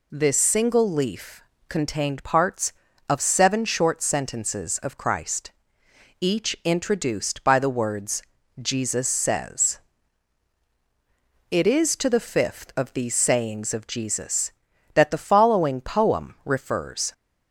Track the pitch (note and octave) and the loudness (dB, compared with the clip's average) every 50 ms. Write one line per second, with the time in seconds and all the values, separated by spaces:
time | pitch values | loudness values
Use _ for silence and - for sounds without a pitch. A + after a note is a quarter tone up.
0 | _ _ D3 C#3+ D3+ C#3+ C3 - - - - G#3+ A3+ A#3+ A3+ A#3 A3+ G#3 E3 D3 | _ _ -4 0 0 2 2 4 2 2 2 2 2 4 4 4 4 4 2 0
1 | C#3 A#2 E2+ - - - - - _ _ _ _ _ _ - E3 D3 - - D#3 | 0 0 -2 -8 -14 -18 -20 -20 _ _ _ _ _ _ -2 -2 -2 -2 -2 -2
2 | D3 C#3+ C#3 C3 - - - D#3+ F3 F#3+ - - - - _ _ _ _ _ _ | -2 -2 -4 -6 -6 2 2 2 2 2 -2 -6 -8 -8 _ _ _ _ _ _
3 | _ - C#3+ C3+ - - - - F#3 F#3+ G3+ A3 A3+ - - - F3 D#3+ - - | _ -4 -2 -2 0 0 4 6 6 6 6 2 -2 -2 0 2 2 0 0 -2
4 | - - - C#3+ C#3 B2 - A#2 G#2+ - - G#2 E2+ G#2 - - - C3+ - - | -4 -2 -2 -2 -2 -4 -8 -6 -6 -6 -6 -6 -6 -6 -6 -6 -6 -10 -10 -4
5 | - B2 G#2 E2+ D#2 - - - _ - _ _ _ _ _ _ _ _ _ _ | -2 -2 -2 -2 -4 -6 -8 -8 _ -12 _ _ _ _ _ _ _ _ _ _
6 | - _ _ _ F#3 F#3 G3+ A3 - - - _ _ E3+ E3+ F3 - - G#3 F3+ | -20 _ _ _ -2 -2 -2 -2 -4 -6 -8 _ _ -2 -2 -2 0 -2 -4 -2
7 | - C3 A2 F#2+ - - - - _ C3+ C3+ C3 C3 C3+ B2 B2 A2 G#2+ G#2+ G#2 | -2 -4 -4 -4 -6 -6 -8 -2 _ 4 4 4 2 0 0 0 -2 -2 -2 -6
8 | G2+ G#2 - - - _ _ _ _ _ _ - A#2+ - C3+ C3 C3 B2 - B2 | -6 -8 -8 -8 -8 _ _ _ _ _ _ -10 -6 -4 -2 -2 -2 -2 -2 -2
9 | C3 - - - - - A2 D#2 C2 - - - - - - - _ _ _ _ | -2 -2 -2 -2 -2 -2 -2 -2 -4 -10 -2 0 0 0 0 -4 _ _ _ _
10 | _ _ _ _ _ _ _ _ _ _ _ _ _ _ _ _ _ _ _ _ | _ _ _ _ _ _ _ _ _ _ _ _ _ _ _ _ _ _ _ _
11 | _ _ _ _ _ _ _ _ _ _ F3 F3 E3 G3 B3+ D#4 E4 D4 - - | _ _ _ _ _ _ _ _ _ _ 0 2 4 4 4 2 2 0 -2 -2
12 | - C4 A#3 A#3 - - - E3 A#2+ - - - - - - - C3 - _ C3 | 0 0 2 0 -2 0 0 0 0 0 -4 -12 -20 -8 -6 -6 -6 -4 _ -6
13 | B2 A#2+ - - - - C3 B2 A#2 A2 G#2+ G#2+ G#2+ - - A2+ G#2+ - - A#2+ | -6 -4 -2 0 2 2 2 2 2 -4 -6 -8 -6 -6 -6 -8 -8 -8 -8 -8
14 | A2 G#2 - - - - - - - - _ _ _ _ _ _ _ _ _ D3+ | -4 -4 -6 -6 -6 -6 -4 -4 -4 -6 _ _ _ _ _ _ _ _ _ 4
15 | D3+ - - D#3 - - G3+ G3+ A3 A#3 A3+ F#3+ E3 C#3+ C3 B2+ - - - G#3+ | 4 4 2 -8 0 4 6 6 6 6 4 2 2 0 -2 -4 -8 -2 0 2
16 | A3 F#3+ A2+ E2 D2+ C2+ - _ _ - C#3 B2+ - - B2 F#2 D2+ C2+ B1+ - | 2 2 2 0 -4 -10 -18 _ _ -4 -4 -4 -2 -4 -4 -4 -4 -6 -6 -6
17 | - - - _ _ _ _ _ _ _ | -6 -6 -8 _ _ _ _ _ _ _